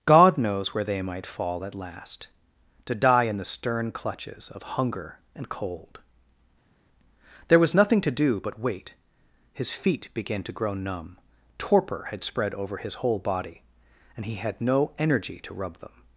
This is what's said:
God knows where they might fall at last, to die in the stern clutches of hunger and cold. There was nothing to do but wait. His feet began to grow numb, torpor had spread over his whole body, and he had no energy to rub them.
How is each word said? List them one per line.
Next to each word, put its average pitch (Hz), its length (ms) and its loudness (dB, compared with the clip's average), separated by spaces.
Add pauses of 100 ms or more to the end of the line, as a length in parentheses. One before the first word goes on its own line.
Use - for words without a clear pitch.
God 165 320 8
knows 101 360 -2
where 107 100 -2
they 98 180 -2
might 92 260 -8
fall 90 360 -6
at 98 120 -10
last, 90 520 -12 (580)
to 123 100 0
die 123 280 6
in 107 140 -2
the 95 80 -6
stern 117 460 -4
clutches - 580 -10
of - 140 -14
hunger 98 560 -4 (160)
and - 120 -12
cold. - 520 -10 (1500)
There 165 100 10
was 165 160 4
nothing 202 260 6
to 147 100 0
do 123 300 2
but - 180 -8
wait. 110 360 -6 (580)
His - 180 -2
feet - 420 -2
began 104 320 -6
to - 80 -8
grow 104 200 -2
numb, 92 460 -6 (400)
torpor - 500 2
had 104 140 -8
spread 104 320 -2
over 98 220 -6
his 101 180 -6
whole 113 240 0
body, 92 440 -4 (540)
and 107 80 -8
he 110 100 -6
had 101 240 -6
no 131 380 2
energy 131 440 0
to - 120 -14
rub 92 260 -8
them. - 240 -20 (140)